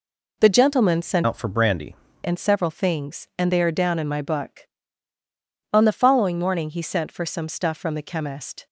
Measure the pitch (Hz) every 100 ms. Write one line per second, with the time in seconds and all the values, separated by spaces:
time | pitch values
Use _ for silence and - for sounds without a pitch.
0 | _ _ _ _ 214 220 277 277 202 165
1 | - 180 120 - 107 104 113 87 76 -
2 | _ _ - 175 - 202 170 - 185 160
3 | 143 - - - 180 175 170 160 180 165
4 | 156 147 147 151 131 _ _ _ _ _
5 | _ _ _ _ _ _ _ 214 220 -
6 | 254 269 196 175 180 180 156 160 160 175
7 | 156 - 170 - 160 - 170 160 165 156
8 | - 160 147 135 - - -